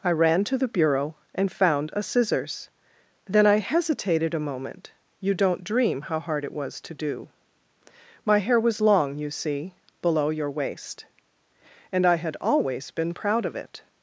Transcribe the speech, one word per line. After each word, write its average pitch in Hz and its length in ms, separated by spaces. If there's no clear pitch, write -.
I 180 80
ran 165 340
to 269 120
the 247 100
bureau 156 480
and 190 160
found 151 420
a 208 80
scissors. 165 680
Then 208 180
I 208 140
hesitated 196 760
a 160 60
moment. 139 520
You 196 140
don't 185 300
dream 202 380
how 160 180
hard 151 240
it 131 100
was 139 280
to - 120
do. 151 360
My 208 140
hair 233 200
was 220 220
long, 170 360
you 147 120
see, 147 440
below 156 280
your 151 200
waist. 139 560
And 185 140
I 175 100
had 160 240
always 170 520
been 165 220
proud 214 320
of 131 100
it. - 280